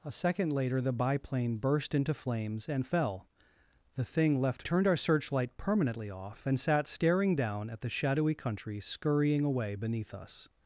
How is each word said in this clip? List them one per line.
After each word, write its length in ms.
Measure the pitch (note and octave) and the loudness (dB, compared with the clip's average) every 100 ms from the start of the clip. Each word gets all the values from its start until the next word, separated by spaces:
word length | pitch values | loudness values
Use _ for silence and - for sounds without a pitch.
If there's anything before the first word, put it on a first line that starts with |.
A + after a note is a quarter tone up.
A 80 | D3 | -8
second 400 | - F3 F3 E3+ | -2 0 0 0
later 300 | C#3 C3 C3 | 0 0 0
the 120 | B2+ | 0
biplane 640 | A#2+ B2+ C#3 - C3 A#2+ A2 | 0 0 0 -2 -2 0 0
burst 360 | C3+ D3 - | 2 2 2
into 200 | C#3+ C#3 | 0 0
flames 540 | D3 - A2+ G#2+ A2 C3+ | -2 -2 -2 -2 -4 -2
and 200 | C#3 | -2
fell. 420 | C3 F3 C3 F#2+ - _ _ _ _ _ _ - | 0 0 0 -4 -14 _ _ _ _ _ _ -6
The 80 | |
thing 360 | A#2+ - D#3 C#3 | -2 2 4 4
left 240 | C3 - | 2 -2
turned 260 | - F3 G3 | 0 2 4
our 100 | E3+ | 2
searchlight 640 | - D#3 - C3+ B2 - | 2 2 2 -2 -2 -4
permanently 520 | - G#3+ C3+ A#2 G#2 | 0 2 2 -2 -8
off 360 | F#2+ G2 G#2+ C#3 | -8 -10 -6 0
and 120 | C3+ | 0
sat 300 | - D3+ C#3+ | 4 2 0
staring 480 | - E3 F3+ G3 D3+ | 0 2 4 2 2
down 320 | A2+ G#2 G#2+ | 0 -2 -6
at 140 | A2+ | -6
the 80 | A#2 | -6
shadowy 440 | - C#3 C#3 D#3 | -2 0 2 0
country 460 | D#3 B2 G#2 - G#2 | 0 -4 -4 -6 -6
scurrying 640 | - - D3+ D3 D3 D3 | -6 -2 2 4 4 2
away 300 | C#3+ B2+ G#2 | 2 0 -2
beneath 400 | G2+ A2+ A2+ G#2+ | -2 -2 -2 -4
us. 340 | F#2+ E2 - - _ | -10 -12 -14 -16 _